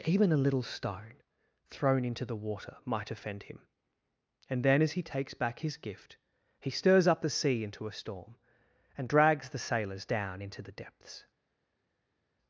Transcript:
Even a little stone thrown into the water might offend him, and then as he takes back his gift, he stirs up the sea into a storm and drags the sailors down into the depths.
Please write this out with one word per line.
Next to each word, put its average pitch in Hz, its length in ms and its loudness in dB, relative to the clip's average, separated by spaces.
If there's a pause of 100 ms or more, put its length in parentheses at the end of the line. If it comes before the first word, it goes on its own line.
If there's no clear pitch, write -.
Even 185 260 4
a 156 60 4
little 135 260 2
stone 104 580 -8 (440)
thrown 135 400 0
into 120 200 -4
the 113 120 -6
water 107 480 -8
might 110 260 -4
offend 104 340 -8
him, - 220 -16 (800)
and 127 140 -2
then 135 180 6
as 156 120 4
he 175 100 -2
takes - 320 -6
back 120 240 -4
his 156 180 -6
gift, - 400 -12 (440)
he 135 100 -4
stirs 185 380 6
up 160 120 4
the 160 80 -2
sea 127 360 0
into 104 220 -8
a 104 60 -8
storm 98 440 -12 (600)
and 127 120 -6
drags 151 400 4
the 120 100 -8
sailors 101 460 -4
down 98 360 -2
into 101 220 -10
the - 80 -14
depths. - 540 -16 (1200)